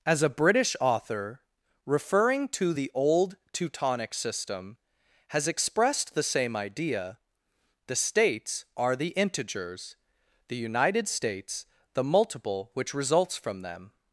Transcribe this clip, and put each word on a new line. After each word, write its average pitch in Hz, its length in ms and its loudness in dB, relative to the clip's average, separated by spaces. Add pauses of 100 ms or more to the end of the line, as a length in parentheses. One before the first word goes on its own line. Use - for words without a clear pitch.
As 160 180 4
a 151 60 4
British 196 520 4
author, 113 600 -2 (440)
referring 226 640 2
to 175 240 0
the 143 220 -2
old 165 420 2 (160)
Teutonic 127 640 -4
system, 101 640 -6 (520)
has 151 160 -2
expressed - 720 0
the 151 80 0
same 123 320 0
idea, 104 640 -4 (720)
the 127 100 -4
States - 680 0 (140)
are 123 180 2
the 147 140 -2
integers, 107 880 -4 (500)
the 120 100 -6
United 135 500 2
States - 580 -4 (300)
the 131 80 2
multiple 131 720 0
which - 180 -4
results 147 420 2
from 98 260 -6
them. 90 300 -12 (220)